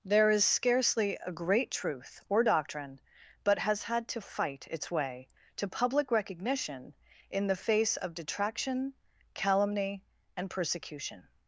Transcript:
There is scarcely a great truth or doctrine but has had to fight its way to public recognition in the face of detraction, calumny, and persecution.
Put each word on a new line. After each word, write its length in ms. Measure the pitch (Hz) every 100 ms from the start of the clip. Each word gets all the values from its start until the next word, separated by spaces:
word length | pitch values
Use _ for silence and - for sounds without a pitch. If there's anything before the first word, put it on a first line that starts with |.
There 240 | 185 208 214
is 160 | 214
scarcely 720 | - - 247 247 240 - 202 -
a 60 | 185
great 400 | 165 170 208 -
truth 520 | - 175 131 - - -
or 140 | 208
doctrine 600 | 233 165 147 151 139 135 _ - - _
but 160 | - 196
has 240 | 196 208
had 240 | - 233 226
to 120 | 226
fight 460 | - - 165 139 -
its 220 | 156 -
way 380 | 170 135 127 131 _ _ -
to 100 | 196
public 440 | - 240 277 285
recognition 840 | 226 202 170 202 269 - 135 127 - _ - _
in 160 | 196 196
the 80 |
face 420 | 190 - 214 214 -
of 180 | 180
detraction, 760 | 165 151 - 208 226 269 254 269 - _ _ _
calumny, 680 | - 196 196 202 208 196 196 _ _ _ -
and 140 | 185
persecution. 760 | - 165 165 - 147 - 98 - _